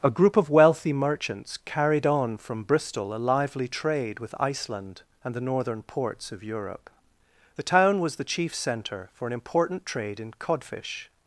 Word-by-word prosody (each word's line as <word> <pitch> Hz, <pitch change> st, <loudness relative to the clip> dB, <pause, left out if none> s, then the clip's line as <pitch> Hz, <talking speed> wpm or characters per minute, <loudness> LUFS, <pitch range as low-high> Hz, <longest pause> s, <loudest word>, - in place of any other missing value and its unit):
A 140 Hz, -, +7 dB
group 195 Hz, +7 st, +5 dB
of 210 Hz, -8 st, +5 dB
wealthy 155 Hz, +1 st, +7 dB
merchants 140 Hz, -7 st, -2 dB
carried 150 Hz, 0 st, +1 dB
on 130 Hz, -7 st, +1 dB
from 110 Hz, 0 st, -8 dB
Bristol 145 Hz, -7 st, 0 dB
a 110 Hz, -, -6 dB
lively 130 Hz, +1 st, +1 dB
trade 135 Hz, -6 st, -2 dB
with 110 Hz, -1 st, -11 dB
Iceland 110 Hz, -9 st, -4 dB, 0.2 s
and 125 Hz, -1 st, -6 dB
the 125 Hz, +1 st, -4 dB
northern 125 Hz, -4 st, -2 dB
ports -, -, -5 dB
of -, -, -13 dB
Europe. 110 Hz, -2 st, -8 dB, 0.7 s
The -, -, -6 dB
town 190 Hz, +2 st, +6 dB
was 165 Hz, -6 st, -1 dB
the 140 Hz, 0 st, -5 dB
chief 170 Hz, -2 st, -2 dB
centre 105 Hz, -6 st, -4 dB
for 125 Hz, -, -9 dB
an 120 Hz, -, -4 dB
important 170 Hz, +9 st, -1 dB
trade 105 Hz, -4 st, -5 dB
in 110 Hz, 0 st, -11 dB
codfish. -, -, -5 dB
130 Hz, 170 wpm, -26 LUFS, 110-155 Hz, 0.7 s, A